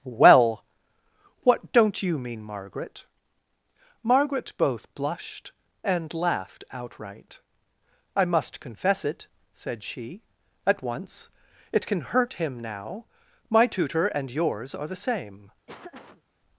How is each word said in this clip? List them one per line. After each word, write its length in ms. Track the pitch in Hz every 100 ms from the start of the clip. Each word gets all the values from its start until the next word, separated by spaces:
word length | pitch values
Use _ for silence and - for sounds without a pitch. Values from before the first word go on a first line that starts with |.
Well! 600 | 131 113 160 143 117 110 _ _ _ _ _ _ _ _
"What 280 | 254 240 -
don't 280 | 247 214 -
you 160 | 185 156
mean, 240 | 123 113
Margaret?" 640 | 107 104 98 131 165 - - _ _ _ _ _ _ _ _ _
Margaret 500 | 220 254 294 - - -
both 300 | 151 117 -
blushed 560 | - 143 170 - - - _ _ _
and 280 | - 180 160
laughed 520 | 165 175 117 95 - -
outright. 680 | 127 123 - 104 104 - - _ _ _ _ _ _ _
"I 100 | -
must 340 | 180 170 - -
confess 460 | 131 110 185 190
it," 220 | 143 165 - _ _
said 280 | - 143 117
she, 400 | - - 117 190 _ _ _ _
at 160 | - 202
once; 480 | 123 120 190 - - _ _ _ _
"it 140 | 214
can 160 | - 185
hurt 320 | 127 254 240
him 260 | - 156 120
now: 460 | 117 101 104 208 - _ _ _ _
my 200 | 220 233
tutor 400 | - 151 165 190
and 240 | 143 135
yours 420 | 127 170 107 127
are 140 | - 151
the 80 |
same." 560 | 185 - 220 107 98 101 _ - - 349 247 - - _ _ _